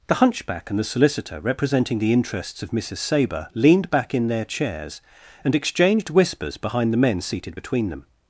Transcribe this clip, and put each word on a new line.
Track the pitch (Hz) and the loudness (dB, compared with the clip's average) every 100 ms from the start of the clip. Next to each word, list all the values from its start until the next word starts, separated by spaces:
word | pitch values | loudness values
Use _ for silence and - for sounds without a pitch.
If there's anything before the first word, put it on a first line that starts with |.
| - | -2
The | |
hunchback | 156 254 214 - 85 - | 2 2 2 -8 -10 -4
and | 101 | -2
the | |
solicitor | 110 120 143 - - 78 | -2 4 4 4 -8 -6
representing | 98 131 139 135 123 113 | -4 -2 0 0 0 0
the | 107 | 2
interests | 123 117 101 - - | 2 2 -6 -8 -10
of | 104 | -6
Missus | 113 - - | -4 -6 -10
Sabre | - 151 123 78 80 | -2 0 0 -2 -8
leaned | 113 139 185 175 | 4 6 6 4
back | 143 117 | -2 0
in | 131 117 | -2 0
their | 113 | -2
chairs | 107 - 139 78 76 - _ - - - | -4 -6 -4 -6 -10 -14 _ -20 -20 -4
and | - 143 | -2 0
exchanged | - - 180 220 - | -2 2 4 4 2
whispers | 165 175 - 73 - | 2 2 -2 -8 -6
behind | 107 120 117 | -4 0 2
the | 120 | 4
men | 131 92 | 2 0
seated | - 95 85 | -4 -8 -8
between | 82 - 127 104 | -14 -4 -2 -2
them. | 69 - _ | -6 -12 _